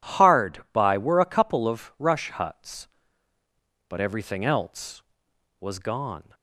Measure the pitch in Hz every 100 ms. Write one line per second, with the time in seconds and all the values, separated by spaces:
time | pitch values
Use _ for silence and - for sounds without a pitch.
0 | - - 190 147 98 - - 113 101 98
1 | 120 175 175 - 220 139 113 113 - _
2 | 156 156 - - 82 - - - - _
3 | _ _ _ _ _ _ _ _ _ 90
4 | 98 107 - 98 117 143 87 - - -
5 | _ _ _ _ _ _ 98 92 107 120
6 | 139 82 - _